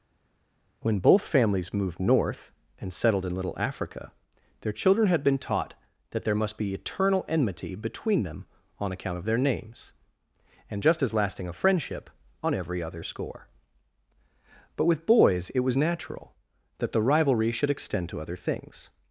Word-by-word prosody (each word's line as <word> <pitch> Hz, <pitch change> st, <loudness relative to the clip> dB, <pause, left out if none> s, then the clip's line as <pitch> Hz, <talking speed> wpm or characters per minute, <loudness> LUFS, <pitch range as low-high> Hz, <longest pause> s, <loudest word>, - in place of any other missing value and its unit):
When 110 Hz, -3 st, +1 dB
both 195 Hz, -, +7 dB
families 100 Hz, -, +2 dB
moved 95 Hz, -3 st, -2 dB
North 95 Hz, -, +1 dB, 0.3 s
and 95 Hz, -, -8 dB
settled 100 Hz, -1 st, +2 dB
in 90 Hz, 0 st, -3 dB
Little 95 Hz, 0 st, -4 dB
Africa -, -, -5 dB, 0.5 s
their 105 Hz, -, -3 dB
children 195 Hz, -, +4 dB
had 170 Hz, -6 st, +2 dB
been 135 Hz, -1 st, +3 dB
taught 130 Hz, -, -3 dB, 0.4 s
that -, -, -4 dB
there 105 Hz, -1 st, +1 dB
must 110 Hz, 0 st, -2 dB
be 100 Hz, -2 st, -3 dB
eternal 190 Hz, -, 0 dB
enmity 105 Hz, -, -1 dB
between 175 Hz, -, -1 dB
them 80 Hz, -5 st, -8 dB, 0.3 s
on 100 Hz, -2 st, -3 dB
account 90 Hz, -1 st, -5 dB
of 90 Hz, -, -11 dB
their 110 Hz, +1 st, +1 dB
names, 120 Hz, -3 st, -2 dB, 0.8 s
and 100 Hz, -1 st, -5 dB
just 160 Hz, 0 st, +4 dB
as 125 Hz, -5 st, 0 dB
lasting 100 Hz, -3 st, 0 dB
a 85 Hz, -, -6 dB
friendship 185 Hz, -, 0 dB, 0.3 s
on -, -, +1 dB
every 90 Hz, -1 st, -4 dB
other 85 Hz, 0 st, -7 dB
score. -, -, -8 dB, 1.3 s
But -, -, 0 dB
with 165 Hz, -1 st, +2 dB
boys 95 Hz, -, +5 dB
it 125 Hz, -, +1 dB
was 130 Hz, 0 st, +1 dB
natural 165 Hz, +5 st, -2 dB, 0.4 s
that -, -, -3 dB
the 110 Hz, -, +2 dB
rivalry 130 Hz, -5 st, +3 dB
should 145 Hz, +5 st, 0 dB
extend 95 Hz, -10 st, -2 dB
to -, -, -6 dB
other 85 Hz, +3 st, -7 dB
things. -, -, -6 dB
110 Hz, 165 wpm, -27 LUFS, 95-145 Hz, 1.3 s, both